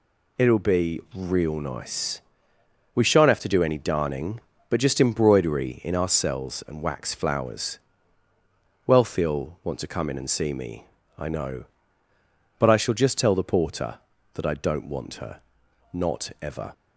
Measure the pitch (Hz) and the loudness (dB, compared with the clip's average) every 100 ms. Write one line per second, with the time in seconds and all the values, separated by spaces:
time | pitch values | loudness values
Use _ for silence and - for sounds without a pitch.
0 | _ _ _ - 123 110 95 90 85 82 | _ _ _ 2 4 6 4 2 2 -4
1 | - 92 90 90 80 78 71 60 - - | -10 -10 0 2 2 -2 -6 -8 -10 -8
2 | - - _ _ _ _ _ _ _ - | -8 -10 _ _ _ _ _ _ _ 0
3 | 113 160 151 113 101 92 80 76 - 76 | 4 6 6 4 2 2 2 -2 -2 -2
4 | 73 67 82 113 _ _ _ 117 131 - | -2 -4 -8 -10 _ _ _ 0 0 4
5 | 127 113 110 101 82 73 65 64 78 90 | 2 6 6 6 4 -2 -4 -8 -4 -2
6 | 90 - 82 67 65 - - 76 78 71 | 0 0 0 -4 -8 -12 -12 -6 -6 -6
7 | - - 82 71 64 53 - - _ _ | -10 -4 -2 -2 -6 -8 -10 -12 _ _
8 | _ _ _ _ _ _ _ _ - 127 | _ _ _ _ _ _ _ _ 4 4
9 | 113 - 82 73 67 85 87 73 76 92 | 4 -2 -2 -2 -6 -10 -8 -8 -8 -6
10 | 76 67 69 - 78 65 60 55 - _ | -4 -6 -6 -4 -4 -4 -8 -12 -20 _
11 | _ - 78 80 67 64 - _ _ _ | _ -10 -6 -6 -6 -8 -14 _ _ _
12 | _ _ _ _ _ _ 110 110 - 107 | _ _ _ _ _ _ 6 6 2 0
13 | 131 - 117 95 87 95 78 - 57 - | 0 2 2 2 2 0 0 -4 -8 -10
14 | _ _ _ - 78 73 87 76 71 69 | _ _ _ -6 -4 -2 -4 -4 -6 -10
15 | 57 - 58 - _ _ _ _ _ 87 | -10 -12 -14 -14 _ _ _ _ _ -4
16 | 87 65 - - 76 - 50 - _ | -4 -4 -10 -10 -12 -10 -12 -16 _